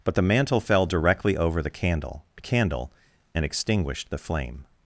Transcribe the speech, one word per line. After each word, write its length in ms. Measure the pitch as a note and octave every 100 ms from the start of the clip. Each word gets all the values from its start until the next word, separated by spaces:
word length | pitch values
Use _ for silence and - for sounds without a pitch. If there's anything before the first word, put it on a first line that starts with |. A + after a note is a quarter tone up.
But 120 | -
the 60 | -
mantle 380 | F#2 A#2 C#3 A#2+
fell 260 | - G2
directly 520 | F2+ F2 E2 F#2+ G#2 F#2
over 240 | E2 E2
the 80 | D2+
candle 560 | - F#2 E2 C2+ B1 _ -
candle 500 | - A#2+ G2+ C2+ B1 _ _ _ _
and 100 | E2+
extinguished 640 | D2+ - - G#2+ D2 C2 -
the 80 | D#2+
flame. 480 | - D#2+ B1 C2 C2+ _